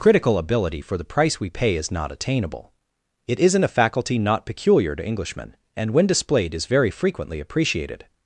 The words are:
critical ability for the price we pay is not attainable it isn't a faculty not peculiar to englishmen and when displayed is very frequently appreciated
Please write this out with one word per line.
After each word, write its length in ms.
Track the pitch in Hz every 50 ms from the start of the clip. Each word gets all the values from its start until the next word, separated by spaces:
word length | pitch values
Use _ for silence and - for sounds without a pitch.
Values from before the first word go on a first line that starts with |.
critical 380 | - 214 214 180 - 127 107 90
ability 420 | 80 82 117 120 95 82 85 73
for 160 | 71 - 98
the 60 | 85 85
price 360 | _ - 143 156 160 - -
we 120 | 110 85
pay 240 | - - 123 113 87
is 160 | 80 76 -
not 200 | 90 85 78 69
attainable 600 | 71 - - - 131 127 107 80 - 57 - _ _ _ _ _ _ _ _ _ _ _ _
it 120 | - 123 -
isn't 240 | 170 185 190 196 180
a 40 |
faculty 500 | 131 - - 113 113 - 127 - - 123
not 300 | 117 104 104 110 - _
peculiar 480 | - 113 - - 202 208 151 98 78 73
to 100 | 73 82
englishmen 500 | 101 113 98 82 - - - 57 53 _ _ _ _ _
and 140 | - 110 110
when 160 | 110 151 190
displayed 480 | 196 165 - - - 151 120 92 80 80
is 100 | 82 -
very 240 | - 120 139 131 98
frequently 500 | - - - 190 175 - 76 - 78 76
appreciated 680 | 73 _ - 160 160 - - 82 71 64 58 - - _ _ _ _